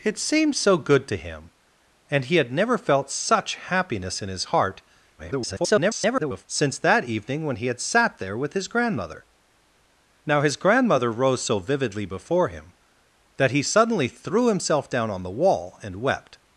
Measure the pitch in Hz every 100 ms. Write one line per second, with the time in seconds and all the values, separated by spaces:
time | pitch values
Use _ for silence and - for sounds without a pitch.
0 | - - - 302 311 262 202 180 - 139
1 | 135 98 85 78 80 _ _ _ _ _
2 | _ 143 127 170 123 139 226 233 - 139
3 | 135 - - 214 - - - 185 185 104
4 | 92 - 98 92 - 165 98 - _ _
5 | _ _ - 135 113 190 175 208 180 -
6 | 220 262 147 95 _ - 147 139 165 226
7 | 123 113 - 147 156 113 123 120 - 233
8 | 233 - 95 107 143 196 180 233 240 151
9 | 82 78 _ _ _ _ _ _ _ _
10 | _ _ - 147 147 - 175 247 240 139
11 | 120 110 135 127 - 107 90 139 127 101
12 | 98 95 - 175 151 82 82 _ _ _
13 | _ _ _ - 135 143 131 214 226 220
14 | 120 - - 196 247 196 - 156 - 127
15 | 113 92 92 104 185 120 90 - 110 92
16 | 131 104 - - _